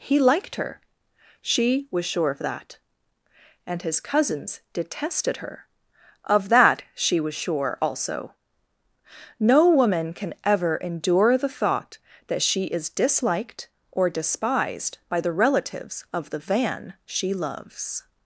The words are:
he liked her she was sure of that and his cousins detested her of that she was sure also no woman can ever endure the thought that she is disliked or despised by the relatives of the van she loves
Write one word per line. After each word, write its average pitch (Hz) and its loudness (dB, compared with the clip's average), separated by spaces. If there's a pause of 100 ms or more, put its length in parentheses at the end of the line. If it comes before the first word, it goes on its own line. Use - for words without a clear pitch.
he 285 2
liked 277 2
her - -8 (600)
she 254 0
was 175 -2
sure 160 0
of 139 -6
that - -8 (880)
and 175 -6
his 165 -2
cousins 208 -2 (120)
detested - -4
her - -14 (580)
of 196 2
that 214 6 (140)
she - 0
was 151 -6
sure 139 -4
also - -4 (1040)
no 269 6
woman 196 4
can 170 -8 (100)
ever 175 2
endure 180 2
the 269 -4
thought - -2 (280)
that 139 -4
she - 0
is 165 -4
disliked 226 -2 (220)
or 185 0
despised 160 -2 (100)
by 175 -2
the 175 -2
relatives 208 -2
of 170 -6
the 156 -6
van 185 -4 (100)
she 190 -4
loves - -8 (220)